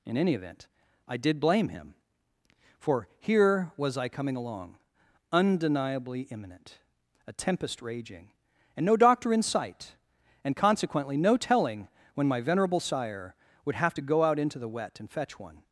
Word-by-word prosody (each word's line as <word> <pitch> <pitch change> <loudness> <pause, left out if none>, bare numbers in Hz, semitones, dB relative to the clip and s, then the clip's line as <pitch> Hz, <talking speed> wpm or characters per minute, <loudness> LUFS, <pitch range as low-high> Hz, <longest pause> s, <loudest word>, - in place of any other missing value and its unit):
In - - -5
any - - +3
event - - -10 0.4
I 125 - -6
did 150 +4 0
blame 170 +9 +3
him, - - -15 0.8
for - - -1
here 195 -5 +4
was 140 -2 -3
I 125 - -2
coming 135 +1 -5
along, 110 -8 -9 0.5
undeniably 140 -8 +1
imminent, 100 -6 -16 0.5
a - - -12
tempest 170 -8 -4
raging, 115 -5 -11 0.4
and 160 - -2
no 220 +2 +6
doctor 240 0 +6
in 225 - +4
sight, - - -3 0.5
and 140 -1 -2
consequently 170 -9 +1
no 205 +10 +5
telling 220 - +1 0.3
when 140 0 +1
my 125 -3 +1
venerable 180 +5 +2
sire 105 - -5 0.3
would 145 - -2
have 170 0 +1
to 155 - -6
go 155 +3 +2
out 155 -1 +3
into 150 -1 -2
the 120 -3 -8
wet 115 +1 -10
and - - -14
fetch - - -7
one. - - -17
145 Hz, 160 wpm, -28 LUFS, 120-180 Hz, 0.8 s, no